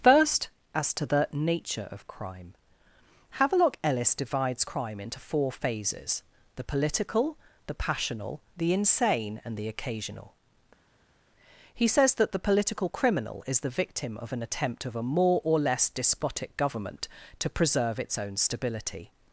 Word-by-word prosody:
First, 300 +5 +7 0.2
as - - 0
to 150 - -2
the 145 +1 +2
NATURE 165 +3 -2
of - - -14
crime: 90 -1 -12 0.8
Havelock 330 +3 +4
Ellis 125 -7 +3
divides 130 -2 -1
crime 110 -7 -6
into 115 +6 -8
four 140 -2 -1
phases, 110 -6 -2 0.3
the - - -8
political, 210 - 0 0.3
the - - -6
passional, - - -3
the 170 0 +1
insane, 195 - +3
and 115 -2 -8
the 105 +1 -5
occasional. 110 -1 -7 1.4
He 235 - +2
says 265 +3 +6
that 220 -3 +2
the 190 - -2
political 205 -1 +1
criminal 195 - -1
is 130 -2 +2
the 140 - -3
victim 125 -7 -3
of 120 +1 -10
an 120 -2 -4
attempt 115 +2 -3
of 120 -2 -7
a 115 - -3
more 180 +8 +3
or 160 -1 +3
less 125 -3 +3
despotic - - 0
government 115 -9 -3 0.3
to - - -1
preserve 130 -8 +1
its 125 - -3
own 100 -1 -6
stability. 115 +1 -2
140 Hz, 145 wpm, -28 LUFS, 115-185 Hz, 1.4 s, First